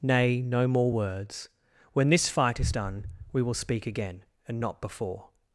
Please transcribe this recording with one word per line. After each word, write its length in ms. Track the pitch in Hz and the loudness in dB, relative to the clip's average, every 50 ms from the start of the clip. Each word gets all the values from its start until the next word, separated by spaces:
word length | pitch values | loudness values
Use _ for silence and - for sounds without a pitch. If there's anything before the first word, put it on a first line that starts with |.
Nay, 400 | - 131 131 123 123 123 123 123 | 2 4 4 4 4 4 2 0
no 260 | 127 123 123 123 127 | 0 0 2 2 2
more 240 | 127 127 123 123 123 | 4 4 4 4 4
words; 600 | 117 113 104 98 92 95 101 101 - - - - _ _ _ _ _ _ _ _ | 2 0 -2 -2 -4 -6 -10 -10 -12 -16 -16 -18 _ _ _ _ _ _ _ _
when 180 | _ 135 135 143 | _ 2 6 6
this 200 | 165 170 - - | 6 4 4 0
fight 300 | - 160 131 120 117 - | 2 2 2 2 2 2
is 120 | 131 - | 0 0
done 380 | - 120 101 98 95 101 104 - - - - - - | 0 0 -2 -4 -6 -6 -10 -10 -12 -14 -16 -4 -2
we 80 | 135 | 0
will 120 | 123 120 120 | 0 0 -2
speak 340 | - - - 120 110 - | -4 -2 -2 -4 -2 -2
again, 360 | 120 104 120 107 95 90 92 _ _ _ _ _ | -6 -6 -6 -6 -6 -8 -12 _ _ _ _ _
and 140 | - 120 117 | -8 -4 -4
not 220 | 117 104 90 _ | -4 -4 -4 _
before. 480 | - 101 - - 113 95 92 - - - _ _ _ _ | -12 -12 -8 -6 -6 -6 -6 -10 -12 -20 _ _ _ _